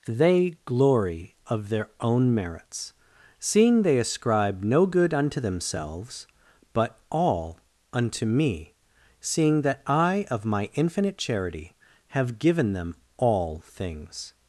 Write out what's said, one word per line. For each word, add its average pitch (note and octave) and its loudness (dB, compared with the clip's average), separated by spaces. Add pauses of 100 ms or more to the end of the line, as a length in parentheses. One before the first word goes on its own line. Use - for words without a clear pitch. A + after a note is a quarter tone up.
They E3+ 2 (100)
glory A2+ 2 (120)
of G#2+ -4
their G#2+ -2 (100)
own B2 2
merits, - -6 (440)
seeing A3+ 4
they D3+ 4
ascribe G#2 0
no C#3 4
good F3 0
unto C#3+ -2
themselves, F2+ -8 (460)
but - -2 (120)
all F#2 -2 (340)
unto A#2+ -2
Me, A2 -2 (480)
seeing D3+ 2
that C#3 -2
I F3 0
of G#2+ -4
my G#2 -2
infinite F3+ -2
charity F2 -6 (340)
have B2 -4
given D3+ 2
them E2+ -6 (220)
all F2+ 0
things. D#2+ -12 (160)